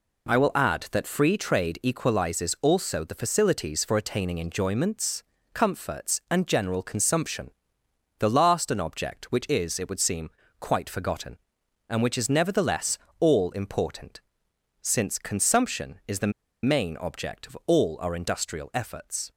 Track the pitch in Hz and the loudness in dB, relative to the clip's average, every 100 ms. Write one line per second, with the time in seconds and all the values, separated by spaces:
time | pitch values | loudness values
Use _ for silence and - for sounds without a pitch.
0 | _ _ - 120 143 139 127 78 - 104 | _ _ 0 4 4 4 2 2 -2 -4
1 | - - 147 208 - 120 85 82 127 - | -2 2 2 2 0 2 0 -2 -4 0
2 | 131 104 85 85 87 - 143 185 - 82 | 0 2 0 -2 -4 0 2 2 0 -4
3 | 80 - 113 - 208 - 80 78 - 107 | -6 -6 -2 2 2 2 -2 -4 0 0
4 | - 107 90 87 82 92 95 107 185 220 | 0 -2 -2 -2 -4 -2 0 0 0 -2
5 | - - _ _ _ - 214 180 - - | -4 -6 _ _ _ 0 0 0 -8 -8
6 | - - _ 175 180 139 92 92 - 107 | -4 -4 _ 0 2 0 2 -2 -2 -2
7 | - 165 143 - 64 _ _ _ _ _ | 0 0 -2 -8 -10 _ _ _ _ _
8 | _ _ 107 127 175 175 - 107 80 - | _ _ 2 6 6 4 0 -2 -2 -4
9 | 65 - - 123 - 131 85 - 92 95 | -8 -8 -2 -2 2 0 0 -4 -6 -2
10 | - 82 78 _ _ _ - 113 - - | 0 -2 -6 _ _ _ -2 -2 0 -4
11 | 90 82 - 58 _ _ _ _ _ 113 | -4 -4 -8 -14 _ _ _ _ _ 0
12 | 120 127 110 147 170 202 139 80 - - | 0 0 2 2 4 2 0 0 -2 -6
13 | _ _ 165 127 92 101 101 - 80 - | _ _ 4 6 4 -2 -4 -2 -2 -6
14 | - - _ _ _ _ _ _ - - | -18 -20 _ _ _ _ _ _ -2 0
15 | 98 - - 101 - 233 254 - 131 - | 0 -4 -4 -2 2 2 2 -4 -8 -12
16 | - 101 104 - _ _ 123 147 90 80 | -8 -2 -2 -2 _ _ 0 2 0 -4
17 | 85 - 73 - - - - 165 95 78 | -8 -6 -10 -10 -16 -10 2 4 4 0
18 | 87 87 87 90 - 80 73 123 113 87 | -4 -2 -4 -4 -4 -8 -6 -6 -6 -12
19 | - - - | -10 -8 -8